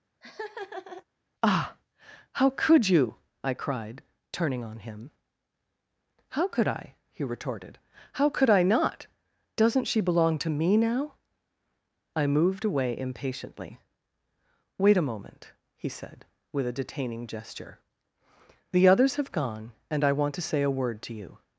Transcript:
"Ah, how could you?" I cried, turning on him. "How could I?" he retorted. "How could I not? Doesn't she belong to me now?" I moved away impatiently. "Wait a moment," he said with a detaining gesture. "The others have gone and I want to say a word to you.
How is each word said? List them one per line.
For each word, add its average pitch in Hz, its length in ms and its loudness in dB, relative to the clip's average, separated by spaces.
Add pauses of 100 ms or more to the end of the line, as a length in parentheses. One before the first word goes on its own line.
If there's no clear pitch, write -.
(1400)
"Ah, 185 320 0 (560)
how 262 180 2
could 269 400 4
you?" 135 260 4 (280)
I 135 100 0
cried, 123 480 -6 (300)
turning 131 320 -2
on 110 160 -10
him. 110 320 -12 (1200)
"How 339 180 -2
could 226 180 0
I?" - 280 -6 (180)
he - 120 -6
retorted. 117 540 -6 (360)
"How 285 160 2
could 269 200 2
I 196 120 6
not? 214 440 0 (500)
Doesn't 233 280 2
she - 160 0
belong 165 400 2
to 165 100 -4
me 165 280 2
now?" 240 360 0 (1000)
I 151 100 2
moved 170 380 2
away 135 340 0
impatiently. 127 800 -8 (1000)
"Wait 202 180 6
a 156 140 0
moment," - 420 -12 (240)
he 139 140 -6
said - 340 -14 (280)
with 139 140 -2
a 123 120 -4
detaining 123 480 -6
gesture. 107 540 -12 (920)
"The 185 160 6
others 240 280 6
have 277 160 -6
gone 113 400 -4 (180)
and 147 140 0
I 143 80 4
want 143 220 0
to - 140 -6
say 143 140 0
a 139 160 0
word 120 240 -4
to 117 120 -10
you. 101 240 -12 (200)